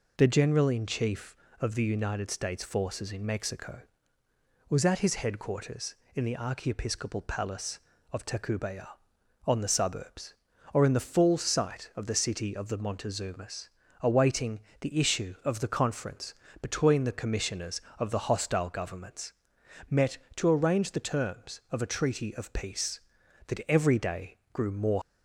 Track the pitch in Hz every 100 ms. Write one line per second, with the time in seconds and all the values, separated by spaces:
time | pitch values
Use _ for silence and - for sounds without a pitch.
0 | _ - 131 143 143 151 143 117 110 -
1 | 113 98 - _ _ _ 117 110 110 107
2 | 104 104 98 - 95 92 - 104 95 -
3 | 101 98 104 110 - - - - - _
4 | _ _ _ _ _ _ _ 143 175 185
5 | 190 - 117 104 - 92 - - - -
6 | _ - 117 120 120 131 131 110 113 -
7 | 107 101 - - 101 95 - - _ _
8 | _ 120 - 117 - 104 98 95 - -
9 | _ _ _ _ - 117 104 - 95 98
10 | - - - _ _ _ - 143 139 123
11 | - - 175 170 - - 95 - - -
12 | 110 107 - 110 107 101 104 104 104 95
13 | 107 101 95 92 98 - - _ _ _
14 | 123 123 135 - 120 107 - _ - 151
15 | 147 - 95 92 147 110 120 - 123 -
16 | 107 - - - - - - - 156 147
17 | 127 - 113 110 - 95 85 - - -
18 | 110 107 - 117 - 104 87 - 90 92
19 | 90 - - _ _ _ _ - - 139
20 | 135 - _ - 170 156 160 190 190 -
21 | - 147 113 87 - - _ 120 117 -
22 | 143 120 110 - - - 98 - - -
23 | _ _ _ _ - - - 156 151 120
24 | 95 85 90 _ _ - 107 101 107 101
25 | - _